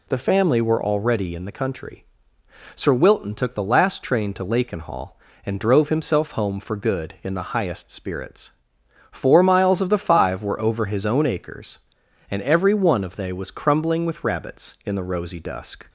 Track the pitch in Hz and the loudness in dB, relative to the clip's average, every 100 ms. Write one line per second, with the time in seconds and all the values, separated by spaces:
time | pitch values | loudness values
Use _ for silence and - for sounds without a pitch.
0 | _ 127 - 190 190 120 113 113 - 104 | _ -2 2 2 4 2 2 0 0 0
1 | 110 117 90 85 92 - 135 131 - - | 0 0 -2 -4 -8 -6 -6 -6 -12 -16
2 | _ _ _ _ _ - - - - 127 | _ _ _ _ _ -20 -20 -2 0 4
3 | 180 208 104 104 123 - 98 127 190 - | 4 4 0 -4 -4 -2 2 2 2 -2
4 | - 120 104 95 92 120 123 85 76 64 | -4 -2 -2 -4 -2 -2 -2 -8 -8 -10
5 | 65 _ _ _ - 98 110 139 147 160 | -10 _ _ _ -6 -2 4 4 4 -2
6 | - 151 156 - 104 98 - 107 110 92 | 2 0 0 -2 -2 -4 -6 -2 -2 -2
7 | 80 - 95 95 90 120 95 82 - - | -6 -8 -6 -6 -4 -4 -4 -8 -12 -10
8 | 98 78 67 - - _ _ _ _ _ | -8 -8 -10 -16 -20 _ _ _ _ _
9 | _ - 131 156 185 185 190 180 185 202 | _ -2 6 6 8 4 4 2 2 0
10 | - 170 95 95 104 95 110 110 101 104 | 2 2 2 0 -4 0 -2 0 -2 -2
11 | 104 127 151 92 - - - - _ _ | 0 0 0 -2 -8 -14 -12 -14 _ _
12 | _ _ _ 101 104 165 196 214 185 117 | _ _ _ -6 2 2 4 4 2 2
13 | 92 - 92 92 95 - - 151 160 165 | -2 -6 -6 -6 -8 -4 0 0 0 -2
14 | 170 160 117 85 - - - - - 98 | -2 -4 -4 -4 -6 -14 -20 -12 -6 -4
15 | 92 90 85 87 80 60 - - - | -2 -4 -4 -8 -8 -10 -10 -14 -16